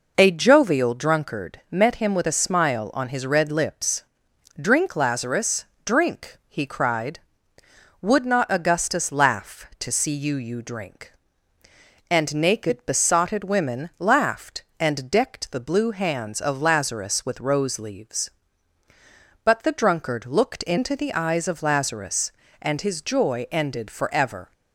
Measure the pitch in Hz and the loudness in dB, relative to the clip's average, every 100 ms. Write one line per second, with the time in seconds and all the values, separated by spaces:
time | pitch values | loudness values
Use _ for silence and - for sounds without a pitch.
0 | _ - 196 165 170 294 226 139 123 120 | _ 4 4 6 8 8 8 2 0 0
1 | 147 160 147 107 90 - _ 175 226 - | 0 0 -2 -8 -10 -14 _ 4 4 4
2 | 214 190 165 - - 180 156 117 107 - | 0 0 0 -2 0 2 2 0 -4 -6
3 | 127 135 131 151 151 151 127 _ - - | -6 -6 0 2 2 0 -2 _ -6 -6
4 | _ _ _ _ _ - 151 277 381 160 | _ _ _ _ _ -6 2 2 2 0
5 | 131 120 123 160 226 - - _ - 254 | 0 0 -2 -2 -2 -6 -8 _ 0 2
6 | 339 - - - _ - 139 - 131 113 | 2 -4 -16 -20 _ -8 -8 -2 -2 0
7 | 120 165 _ _ _ _ _ - _ _ | -6 -12 _ _ _ _ _ -20 _ _
8 | 185 285 247 247 226 190 165 170 - 175 | 0 0 2 0 2 0 2 0 0 -4
9 | - 143 139 104 - - - _ - - | -4 4 4 4 -8 -20 -20 _ -6 -4
10 | 156 147 147 139 117 120 117 117 92 _ | -4 -4 -4 -4 -6 -8 -8 -10 -12 _
11 | - _ _ _ _ _ _ _ - _ | -20 _ _ _ _ _ _ _ -20 _
12 | _ 170 147 151 165 214 165 - - - | _ 0 2 0 2 2 0 -2 -2 -2
13 | - 170 180 208 196 202 143 120 160 _ | 2 2 2 -4 -2 -2 0 -4 -10 _
14 | 185 277 165 - - - _ _ 160 139 | 2 2 2 -6 -14 -18 _ _ -2 -2
15 | 131 202 262 - - 131 123 185 226 190 | 0 0 0 -6 -8 -8 0 0 0 -2
16 | 190 135 107 107 147 135 156 156 135 110 | -4 -4 -6 -4 -4 0 4 4 2 -6
17 | 98 - - - 127 143 131 - 107 101 | -4 -4 -4 -6 0 0 0 -6 -10 -12
18 | 107 - - _ _ _ _ _ _ _ | -10 -8 -8 _ _ _ _ _ _ _
19 | _ - _ _ - 226 320 311 214 170 | _ -20 _ _ 2 2 0 2 2 2
20 | - 120 120 156 262 - - 175 247 277 | -4 -6 -2 0 0 -4 -2 -2 -2 -4
21 | 190 - 160 165 170 160 151 147 135 110 | -4 -4 -2 -2 -2 -4 0 0 0 -8
22 | 98 - - _ _ _ 151 147 202 160 | -6 -6 -6 _ _ _ -4 -4 -4 -6
23 | - 269 180 120 120 165 147 123 107 - | -2 0 0 -2 -4 -4 -2 -6 -10 -6
24 | 143 147 131 98 - _ _ | -2 0 0 -2 -14 _ _